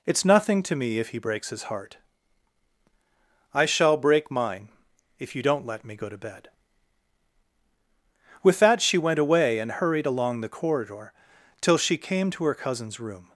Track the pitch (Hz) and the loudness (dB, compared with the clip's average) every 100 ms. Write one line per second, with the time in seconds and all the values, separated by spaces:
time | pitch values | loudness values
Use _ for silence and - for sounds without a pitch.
0 | - 165 185 208 208 196 180 147 123 110 | -2 0 4 4 4 -2 -2 -4 -2 -2
1 | 113 117 113 107 - 107 - 104 98 - | -4 -6 -6 -6 -8 -12 -8 -10 -10 -20
2 | _ _ _ _ _ _ _ _ _ _ | _ _ _ _ _ _ _ _ _ _
3 | _ _ _ _ _ 143 151 - 160 151 | _ _ _ _ _ 0 0 4 4 4
4 | 139 151 - 131 117 95 104 _ _ _ | 4 2 2 -4 -4 -6 -14 _ _ _
5 | _ _ 131 131 139 143 123 110 113 107 | _ _ -12 -2 0 0 -4 -12 -12 -12
6 | 104 101 107 95 - _ _ _ _ _ | -12 -10 -14 -14 -20 _ _ _ _ _
7 | _ _ _ _ _ _ _ _ _ _ | _ _ _ _ _ _ _ _ _ _
8 | _ _ _ - 190 - 208 233 - 185 | _ _ _ 2 4 6 6 6 2 0
9 | 160 156 147 165 139 110 113 - 170 156 | 0 0 4 4 4 0 -4 -4 -2 0
10 | 147 127 123 120 110 - 165 147 104 104 | -2 -2 -2 -4 -8 -6 -4 -2 -4 -12
11 | 107 _ _ _ _ _ - 165 - 165 | -16 _ _ _ _ _ 2 2 2 -4
12 | - 190 190 175 156 135 135 120 113 107 | -2 -2 -2 -2 -4 -2 -6 -6 -8 -10
13 | 113 95 90 | -12 -12 -18